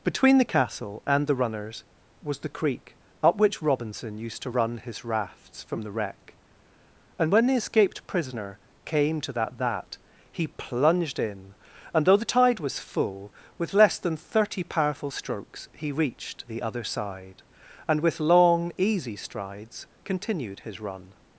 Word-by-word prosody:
Between 265 0 +6
the 255 - +5
castle 110 - -1
and 140 +1 +3
the 145 - +3
runners 110 -3 -3 0.4
was 145 -1 -4
the 155 - -6
creek 145 -2 -4 0.2
up 165 +6 +6
which 205 -2 +3
Robinson 120 -7 -2
used 115 0 -8
to - - -5
run 120 -1 0
his 120 -2 -10
rafts 110 -4 -5
from - - -6
the 105 -1 -8
wreck, 105 -2 -6 0.8
and 160 +3 +2
when 230 +3 +7
the 265 - +4
escaped 220 -4 +2
prisoner 115 - -4 0.3
came 150 0 +1
to 135 - -4
that 120 +1 -2
that, 120 -7 -3 0.3
he 165 -3 -3
plunged 155 +4 +1
in, 95 -2 -5 0.4
and 160 -2 +4
though 195 +2 +8
the 230 - -5
tide 250 -4 +5
was 140 -3 -3
full, 100 +1 -4 0.2
with 170 +2 -4
less 210 +1 +7
than 160 -3 -3
thirty 210 -1 0
powerful 150 -3 -1
strokes 135 - -7
he 150 -2 -4
reached 140 -4 -3
the 115 0 -6
other 120 +1 -4
side, 95 -3 -6 0.4
and 155 -1 +2
with 165 +1 +1
long 170 +1 +6
easy 185 - 0
strides 100 +2 -9 0.2
continued 175 - -4
his 110 -3 -10
run. 95 -2 -9
140 Hz, 160 wpm, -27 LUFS, 110-170 Hz, 0.8 s, though